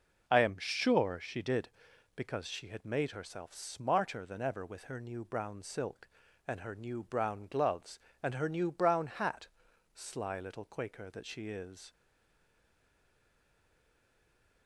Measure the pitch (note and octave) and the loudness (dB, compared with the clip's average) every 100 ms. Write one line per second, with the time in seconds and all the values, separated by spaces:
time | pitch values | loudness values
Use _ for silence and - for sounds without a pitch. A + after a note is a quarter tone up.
0 | _ _ _ B2 A2+ G2 - - B3+ A3 | _ _ _ 8 8 2 -4 2 6 6
1 | G2 F2 - A#2+ A2 B2 - - - - | 4 -2 -4 -4 0 0 0 -16 -20 -20
2 | _ - B2+ A2 F2 - G2+ A2 A2 B2 | _ -10 -4 -4 -4 -8 -8 -10 -2 0
3 | D3 A2 F2+ G2+ E2+ - - - A#2+ F3+ | 0 -4 -10 -10 -10 -10 -10 -4 2 4
4 | G3 A#2+ F#2 G2 B2+ G#2 F2+ G2 - B2+ | 2 -6 -6 -2 -2 -2 -8 -10 -8 -8
5 | A#2+ A#2+ A2+ A#2+ G#2 G2+ - - A#2+ - | -6 -8 -2 -2 -2 -6 -6 -2 -2 -4
6 | - - - _ - G#2+ A2 G2+ A#2 A#2+ | -20 -20 -20 _ -6 -4 -4 -6 -4 -6
7 | G2+ B2 A2 G2+ G2+ C3+ C#3+ F2 - - | 0 2 2 0 -2 4 4 4 -4 -18
8 | - _ C#3 B2+ D#3 E3 F3 D#3 F3 E3+ | -20 _ -2 0 0 2 0 6 6 6
9 | D3+ - G#3 - - _ - _ _ - | 0 0 0 -2 -12 _ -20 _ _ -14
10 | - C3 G2 F#2+ F#2+ A2 G2+ - A2+ - | -8 -2 -2 -2 -4 -8 -8 -4 -6 -6
11 | F#2+ F#2+ - - G#2+ G2+ F2+ F#2 - _ | -10 -8 -8 -6 -4 -4 -6 -12 -18 _
12 | _ _ _ _ _ _ _ _ _ _ | _ _ _ _ _ _ _ _ _ _
13 | _ _ _ _ _ _ _ _ _ _ | _ _ _ _ _ _ _ _ _ _
14 | _ _ _ _ _ _ | _ _ _ _ _ _